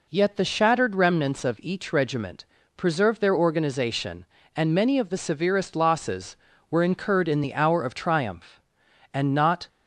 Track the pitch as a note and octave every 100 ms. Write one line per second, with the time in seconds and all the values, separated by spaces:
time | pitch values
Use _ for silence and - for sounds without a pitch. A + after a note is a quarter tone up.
0 | _ E3+ G3+ - F3+ - G#3+ A#3+ B3+ F#3+
1 | F3+ E3+ C#3 C#3 C3+ A2 D3+ F#3+ - D#3
2 | B2+ B2+ F#2+ E2 - _ _ - F3+ D#3
3 | G#3+ A3 G3+ E3 E3+ D#3 D3+ C3 A#2+ -
4 | G2+ F2 - _ _ - D#3+ E3 A#3+ C#4
5 | F#3+ F#3 - D3 F3 G3 F3+ D#3+ E3 D#3+
6 | - F#2 F#2 - _ _ _ D#3+ F3 F#3
7 | - F#3+ E3 D3 C#3 C3 D3+ E3+ B2+ -
8 | - D#3+ A2+ F2 - - _ _ _ _
9 | _ C#3 C#3 C#3+ D#3 F3 - _